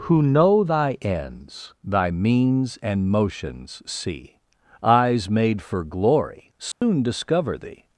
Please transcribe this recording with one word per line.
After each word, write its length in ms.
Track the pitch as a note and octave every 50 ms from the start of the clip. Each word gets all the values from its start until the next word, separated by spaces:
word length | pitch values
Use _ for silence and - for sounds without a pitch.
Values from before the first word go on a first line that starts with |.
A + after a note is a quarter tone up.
| -
Who 180 | - E3+ D#3 D3
know 400 | C#3 C3+ D3 E3 F#3+ G3+ G#3+ G3+
thy 340 | D#3+ D#3+ D3+ D3+ C#3 B2 - -
ends, 720 | G#2 F#2 D#2+ C#2+ C2 B1 B1 C#2+ - - - - - _ _ -
thy 260 | F#2+ G2+ G2 F2+ F2
means 720 | F2 E2+ G2 A2+ A#2+ B2 B2+ C3 C3 C3 C3 A#2+ - -
and 260 | - G#2+ G2+ G2 F#2+
motions 760 | F#2+ G2+ G#2+ G#2+ F#2+ - - - C#2+ B1 B1+ B1+ - - - -
see: 540 | - - - - - D#2+ B1+ B1+ - _ _ _ _ _ _ _ _ - _
Eyes 480 | - A2 A#2+ A#2+ B2 B2 B2 A#2+ F2+ F#2+
made 320 | G#2+ A2 A2+ A2+ A2 G2
for 220 | - - - F#2 E2
glory 720 | D2+ D2+ F2+ G2 A2+ D3+ C#3+ F2 - - - _ _ _
soon 460 | _ - - - _ B3 A#3 G3 C#3+ A#2+
discover 540 | A#2+ A2+ - - - D#3 F3 E3 A2+ D#2+
thee. 260 | B1+ A#1+ A#1+ A#1 - _ _ _